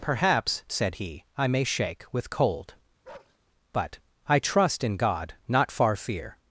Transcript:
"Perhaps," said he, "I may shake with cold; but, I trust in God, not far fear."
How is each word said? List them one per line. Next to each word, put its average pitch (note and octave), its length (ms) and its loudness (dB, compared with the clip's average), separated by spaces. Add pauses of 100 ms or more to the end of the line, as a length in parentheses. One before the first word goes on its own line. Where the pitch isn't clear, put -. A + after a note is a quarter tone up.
"Perhaps," D3 640 0
said F#2+ 280 -2
he, E2 320 -10 (120)
"I C3+ 120 0
may C3 160 2
shake - 480 -4
with B2 160 -4
cold; - 460 -2 (960)
but, - 260 -4 (280)
I C#3+ 120 6
trust - 440 2
in G#2+ 140 0
God, F2 380 -2 (120)
not C3 240 2
far A2 240 4
fear." - 440 -8 (120)